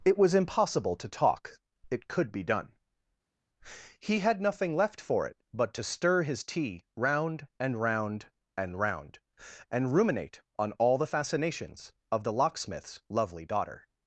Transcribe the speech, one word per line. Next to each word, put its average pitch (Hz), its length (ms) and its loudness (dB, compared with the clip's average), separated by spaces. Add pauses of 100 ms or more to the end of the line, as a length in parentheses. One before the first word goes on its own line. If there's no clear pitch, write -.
It 202 140 4
was 190 160 6
impossible 180 600 2
to - 120 -10
talk. - 520 0 (320)
It - 160 -4
could 143 240 0
be 98 140 -4
done. 104 280 0 (1300)
He 214 200 0
had 202 200 2
nothing 190 360 0
left 196 260 0
for 98 260 0
it - 80 -10 (180)
but 113 200 0
to 120 100 -6
stir 180 380 2
his 143 220 -4
tea 110 400 -4 (120)
round, 147 520 -2 (120)
and 127 220 -2
round, 107 460 -2 (280)
and 92 240 -6
round, 90 400 -4 (520)
and 127 200 0
ruminate 143 500 0 (180)
on 107 140 0
all 123 260 4
the 151 80 0
fascinations 147 880 -4 (180)
of 107 120 0
the 113 100 -2
locksmith's 113 720 -4
lovely 90 380 -4
daughter. 92 420 -4 (180)